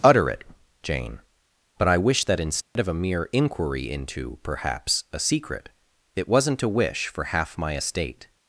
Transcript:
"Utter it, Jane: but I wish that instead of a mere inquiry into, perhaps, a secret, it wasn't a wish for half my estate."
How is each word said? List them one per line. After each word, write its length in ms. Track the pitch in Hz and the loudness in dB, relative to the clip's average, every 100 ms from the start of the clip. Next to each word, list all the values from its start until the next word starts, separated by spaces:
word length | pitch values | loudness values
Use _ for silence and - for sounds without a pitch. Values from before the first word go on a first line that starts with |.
"Utter 260 | - 127 69 | 8 8 4
it, 140 | - - - _ _ | -4 -10 -20 _ _
Jane: 380 | - 71 57 - _ _ _ _ _ _ | -4 -4 -4 -12 _ _ _ _ _ _
but 100 | 90 | 4
I 100 | 90 | 4
wish 260 | 104 135 | 4 2
that 140 | - 90 | 0 0
instead 400 | 80 - - - | 0 -4 -4 -4
of 80 | 92 | -2
a 60 | |
mere 360 | 82 92 90 - | -2 -2 -2 0
inquiry 600 | 127 147 - 76 67 64 | 0 0 0 -2 -2 -4
into, 480 | 71 65 - 62 - | -6 -6 -8 -8 -8
perhaps, 640 | - 71 71 65 - - - | -8 -4 -4 -4 -2 -2 -2
a 60 | - | -4
secret, 500 | - 156 - - - _ _ _ _ | 0 -2 -4 -10 -10 _ _ _ _
it 120 | - 90 | -6 2
wasn't 360 | 123 139 131 | 2 2 0
a 40 | 113 | 0
wish 400 | 107 82 - - | 2 0 -2 -6
for 180 | - | -6
half 300 | 76 85 80 - | -2 -2 -2 -4
my 200 | 78 73 | -4 -2
estate." 540 | - 90 71 - - _ | -4 -4 -4 -8 -20 _